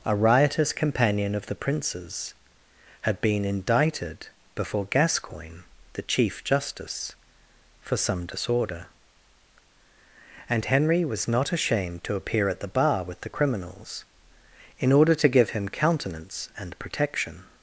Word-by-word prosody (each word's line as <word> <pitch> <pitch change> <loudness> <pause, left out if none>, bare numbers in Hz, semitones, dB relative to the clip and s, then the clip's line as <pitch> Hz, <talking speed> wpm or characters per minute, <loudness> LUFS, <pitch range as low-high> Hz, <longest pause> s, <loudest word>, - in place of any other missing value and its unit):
A 105 - +1
riotous 135 +8 +4
companion 105 -9 +1
of 105 - -4
the - - -5
prince's 100 - -4 0.7
had 105 -4 -1
been 105 -2 +1
indicted 100 - 0 0.3
before 105 -2 -3
Gascoigne, 90 - 0 0.3
the - - -6
chief - - 0
justice, - - -2 0.7
for - - -3
some 90 -1 +1
disorder; 90 -3 -2 1.6
and 115 -2 0
Henry 160 +6 +3
was 150 - -2
not 120 +8 +1
ashamed 95 - -1
to 105 - -2
appear 100 +1 0
at 95 0 -5
the 100 - -5
bar 95 0 +2
with 90 0 -11
the - - -8
criminals, 105 -12 -3 0.7
in 130 - +3
order 155 +4 +7
to 155 -1 +5
give 125 -4 +5
him 100 -3 -3
countenance 145 - -2
and - - -10
protection. - - -3
110 Hz, 130 wpm, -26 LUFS, 95-140 Hz, 1.6 s, order